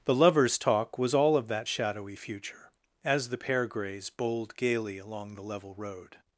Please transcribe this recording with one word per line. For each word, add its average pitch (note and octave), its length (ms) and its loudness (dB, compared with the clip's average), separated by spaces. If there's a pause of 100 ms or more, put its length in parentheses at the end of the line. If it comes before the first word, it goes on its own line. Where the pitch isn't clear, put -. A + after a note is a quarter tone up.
The C3+ 100 4
lovers' D3 420 6
talk A2+ 400 2
was B2+ 160 0
all D3 240 6
of A#2 120 0
that A2 200 -4
shadowy G#2 480 -4
future, - 560 -12 (320)
as C#3 260 0
the A#2+ 80 -2
pair B2+ 300 -2
greys G2+ 440 -6
bowled A#2 440 -4
gaily A2+ 420 0
along G#2 380 -10
the F#2+ 80 -12
level G2 320 -8
road. G2 440 -12 (180)